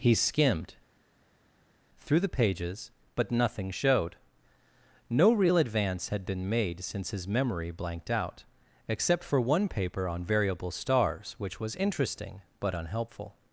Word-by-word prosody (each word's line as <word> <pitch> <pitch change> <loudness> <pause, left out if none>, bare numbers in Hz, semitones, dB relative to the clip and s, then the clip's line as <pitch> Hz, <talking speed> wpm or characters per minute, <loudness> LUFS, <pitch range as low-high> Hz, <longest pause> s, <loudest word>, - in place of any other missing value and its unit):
He 120 -3 +6
skimmed, 130 - +3 1.3
through 155 - +3
the 190 -4 -3
pages, 95 -3 0 0.2
but - - -1
nothing 115 -5 0
showed. 120 -5 +2 0.9
No 170 - +7
real 180 -5 +4
advance 105 - +1
had 105 -2 -3
been 95 0 -4
made 95 -5 -1
since 100 -1 -4
his 95 -3 -5
memory 100 -7 -1
blanked 85 -2 -7
out, - - -2 0.4
except 175 +11 +2
for 140 -3 +2
one 155 - +2
paper 95 - -3
on 85 0 -4
variable 95 -3 0
stars 125 -4 0
which 95 -3 -6
was 110 0 -4
interesting, 145 - -2 0.2
but 100 -3 -2
unhelpful. 110 +8 -6
105 Hz, 140 wpm, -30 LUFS, 95-130 Hz, 1.3 s, No